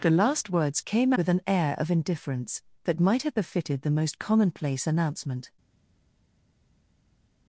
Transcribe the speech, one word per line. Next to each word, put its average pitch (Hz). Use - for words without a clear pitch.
The 170
last 208
words 160
came 254
with 175
an 180
air 170
of 156
indifference, 147
that 151
might 196
have 302
befitted 160
the 147
most 151
commonplace 170
announcement. 147